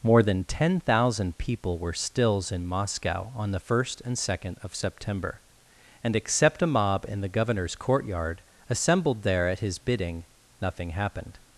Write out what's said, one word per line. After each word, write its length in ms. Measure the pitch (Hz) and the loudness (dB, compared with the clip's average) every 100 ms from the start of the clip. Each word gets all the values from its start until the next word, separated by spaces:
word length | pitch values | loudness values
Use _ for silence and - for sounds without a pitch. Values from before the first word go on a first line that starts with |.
More 200 | 113 117 | 8 6
than 200 | 107 95 | 6 2
ten 360 | 90 - 156 185 | -2 0 2 2
thousand 580 | - 113 123 110 92 - | 2 4 4 2 -2 -2
people 400 | - 117 92 85 | -6 -4 -2 -2
were 160 | 85 | -4
stills 580 | 82 - - 117 101 90 | -4 -4 2 2 2 -2
in 140 | 92 | -4
Moscow 680 | 87 90 101 - 87 87 101 | -2 -2 -2 -2 -2 -4 -6
on 160 | 127 104 | -6 -4
the 80 | 98 | -4
first 440 | - 120 123 - | 0 0 0 -6
and 120 | 120 123 | -6 -4
second 400 | - 92 95 - | -2 -4 -4 -8
of 100 | - | -10
September, 680 | - 98 - - 98 92 - _ _ _ _ - - | -4 -6 -4 -6 -4 -4 -8 _ _ _ _ -20 -6
and 120 | 117 | -2
except 460 | 110 - - 151 - | 0 0 2 2 4
a 60 | 175 | 0
mob 380 | 127 101 98 - | 2 2 0 -2
in 140 | 101 | -6
the 60 | 98 | -2
governor's 480 | 104 113 107 87 | 0 0 0 -2
courtyard, 680 | - - 135 120 87 80 87 - _ - | -4 0 0 0 -4 -4 -6 -14 _ -6
assembled 540 | 120 - 180 156 113 | -2 2 2 2 0
there 260 | 101 90 87 | 2 2 2
at 100 | 92 | 0
his 180 | 107 87 | -2 -4
bidding, 460 | - 120 85 85 - _ _ - | -2 -2 -2 -6 -12 _ _ -6
nothing 300 | 92 - 87 | -6 -4 -6
happened. 480 | 82 101 90 - - - | -4 -4 -6 -12 -18 -20